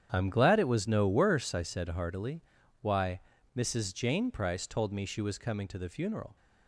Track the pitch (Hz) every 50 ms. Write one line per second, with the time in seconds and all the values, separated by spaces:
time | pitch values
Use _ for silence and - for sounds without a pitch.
0 | _ _ - 92 95 95 92 113 127 165 208 220 190 127 120 110 95 113 107 104
1 | 101 95 92 123 185 214 180 135 - - - 87 82 - - 95 87 85 82 92
2 | 87 85 90 95 104 127 156 165 _ _ _ _ _ _ _ _ - 107 101 98
3 | 92 92 90 92 - - _ _ _ _ _ 123 120 - - 117 107 95 - -
4 | - 120 139 190 240 254 - - 104 90 87 92 - - - 120 110 101 104 98
5 | 98 - - - 104 104 101 - - 120 110 101 98 95 - 95 90 87 - -
6 | 160 208 220 123 - - - _ _ _ _ _ _